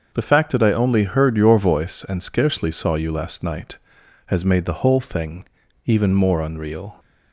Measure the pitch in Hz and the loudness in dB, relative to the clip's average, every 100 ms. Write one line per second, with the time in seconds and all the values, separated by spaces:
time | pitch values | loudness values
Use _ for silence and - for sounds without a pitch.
0 | _ - - 151 156 120 110 90 127 117 | _ -8 2 2 2 0 2 2 0 0
1 | 98 135 139 110 107 113 98 76 85 - | 0 2 2 4 4 4 4 0 -2 -8
2 | - 92 - - 147 - 85 - 87 78 | -6 -6 -2 0 0 0 -4 -2 -2 -2
3 | 80 78 78 - 90 78 - - _ _ | -2 -4 -4 -4 -4 -6 -10 -18 _ _
4 | _ _ - 90 95 92 87 82 131 131 | _ _ -4 -2 2 2 0 0 2 0
5 | - 85 80 87 - _ _ _ - 110 | -2 -6 -6 -10 -18 _ _ _ 0 2
6 | 101 98 95 85 78 80 78 78 101 - | 4 2 2 2 -2 -6 -8 -8 -12 -16
7 | _ _ _ | _ _ _